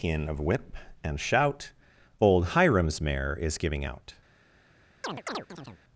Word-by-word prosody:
in 80 -4 -2
of 75 -2 -6
whip 75 - -2 0.3
and 75 -2 -5
shout, 140 - +1 0.5
Old 90 -4 +5
Hiram's 110 - +4
mare 70 -1 -2
is 80 -1 -3
giving 75 -5 -3
out 70 -3 -11
80 Hz, 110 wpm, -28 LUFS, 75-90 Hz, 0.5 s, Old